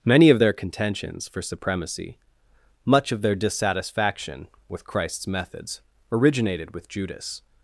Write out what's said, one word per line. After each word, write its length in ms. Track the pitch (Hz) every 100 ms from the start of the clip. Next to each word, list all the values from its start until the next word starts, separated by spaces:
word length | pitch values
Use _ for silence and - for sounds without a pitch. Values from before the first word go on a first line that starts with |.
Many 280 | 113 143 160
of 100 | 117
their 140 | 113
contentions 720 | - 95 - 104 98 87 85 -
for 140 | 95
supremacy, 720 | - 87 - 92 80 - 87 - _ _ _ _ _ _ -
much 260 | 139 -
of 80 | 113
their 160 | 104 98
dissatisfaction 1120 | 104 - 104 92 - - 104 - - 67 - _ _
with 200 | 87 -
Christ's 420 | 104 82 - -
methods, 540 | 95 87 - - - _ _ _
originated 640 | 117 143 131 107 87 80
with 140 | 87 -
Judas. 540 | 101 95 - - - _ _